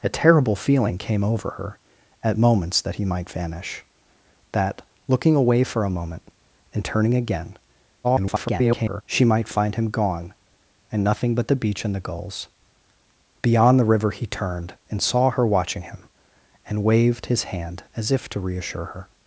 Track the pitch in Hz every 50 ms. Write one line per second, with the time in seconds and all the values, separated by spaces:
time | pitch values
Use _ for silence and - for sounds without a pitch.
0 | - 101 - - - 160 170 151 131 120 104 - - - 139 135 113 104 90 92
1 | - - 110 101 101 104 113 107 - 85 - - 92 101 101 _ _ _ _ _
2 | _ _ _ _ - 113 104 107 117 120 117 101 85 87 - - - 92 87 -
3 | 104 95 90 90 87 - - 90 87 82 80 82 - - - - - _ _ _
4 | _ _ _ _ _ _ _ _ _ _ - 107 95 98 - - - _ _ _
5 | _ - 131 127 - 165 156 143 127 120 120 120 127 - - 117 104 98 92 87
6 | 85 82 82 80 _ - _ _ _ _ _ _ _ _ - 104 - - - 110
7 | 110 117 120 123 120 110 98 82 85 87 - - _ _ _ _ _ _ _ _
8 | - 123 127 131 95 98 - - - - 107 95 127 117 120 - 117 101 95 101
9 | _ - - - 131 117 110 113 110 - - 107 104 107 98 113 113 110 107 117
10 | 107 98 87 87 85 87 - _ _ _ _ _ _ _ _ _ _ _ - 107
11 | 98 101 107 - - 120 117 117 117 - 143 123 - 107 98 - - 104 98 95
12 | 90 - 85 82 85 92 - - - _ _ _ _ _ _ _ _ _ _ _
13 | _ _ _ _ _ _ _ _ - 117 117 113 113 123 131 131 117 107 110 104
14 | 107 104 - - 117 - - - 104 92 87 87 87 87 - _ _ _ 110 98
15 | - - - 123 127 127 120 - 123 110 104 92 87 - - 98 90 - - 92
16 | - _ _ _ _ _ _ _ _ _ _ _ _ - 104 107 101 110 113 117
17 | 117 120 117 - - - 127 - - - - 87 82 82 87 92 - _ _ 117
18 | 107 110 135 127 - - - 104 92 92 92 90 85 - - 87 85 - - 92
19 | 95 _ _ _ _